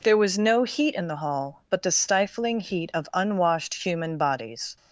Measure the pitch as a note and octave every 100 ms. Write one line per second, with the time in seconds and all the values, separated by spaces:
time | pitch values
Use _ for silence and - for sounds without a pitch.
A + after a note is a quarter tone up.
0 | A3 G#3+ G3+ F#3+ A3 A#3 B3 - D4+ -
1 | E3+ D3+ D3+ C#3+ C#3 - _ F#3+ F#3 -
2 | - F#3+ G3+ - A#3 A#3 F3+ F#3 E3 E3
3 | D3+ F3+ G3+ G3 E3+ E3 - - F#3 E3
4 | E3 D#3 D3 C3 A2+ A#2 - - _